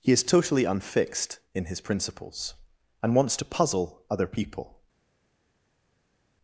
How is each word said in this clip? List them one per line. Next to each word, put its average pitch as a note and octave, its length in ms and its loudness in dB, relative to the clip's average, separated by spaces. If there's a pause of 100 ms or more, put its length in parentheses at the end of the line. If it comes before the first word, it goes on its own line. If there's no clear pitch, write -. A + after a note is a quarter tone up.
He C3 80 4
is B2 120 4
totally D3+ 420 4
unfixed - 720 -2 (160)
in F#2 120 -2
his E2+ 140 -8
principles, - 760 -8 (480)
and A#2 140 2
wants C3 220 4
to - 60 -8
puzzle - 680 -2
other F#2+ 160 0
people. - 560 -8 (1600)